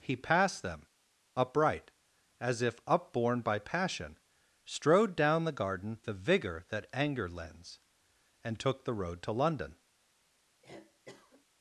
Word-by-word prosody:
He 135 Hz, -, -2 dB
passed 165 Hz, +9 st, +3 dB
them, 85 Hz, -4 st, -9 dB, 0.5 s
upright, 130 Hz, +4 st, +2 dB, 0.5 s
as 120 Hz, 0 st, -1 dB
if 120 Hz, -2 st, 0 dB
upborne 125 Hz, -8 st, +2 dB
by 105 Hz, -2 st, 0 dB
passion, -, -, -3 dB, 0.5 s
strode 180 Hz, +5 st, +4 dB
down 155 Hz, +1 st, +4 dB
the 160 Hz, -, 0 dB
garden 105 Hz, -2 st, -4 dB
the 110 Hz, -, -4 dB
vigour 95 Hz, -, +1 dB
that 105 Hz, -3 st, -6 dB
anger 135 Hz, -8 st, -1 dB
lends, 85 Hz, 0 st, -14 dB, 0.6 s
and 115 Hz, -3 st, -6 dB
took 130 Hz, +3 st, -1 dB
the 125 Hz, -, -3 dB
road 85 Hz, -4 st, -6 dB
to 110 Hz, -, -4 dB
London. 145 Hz, +5 st, -1 dB
120 Hz, 125 wpm, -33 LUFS, 100-150 Hz, 0.6 s, strode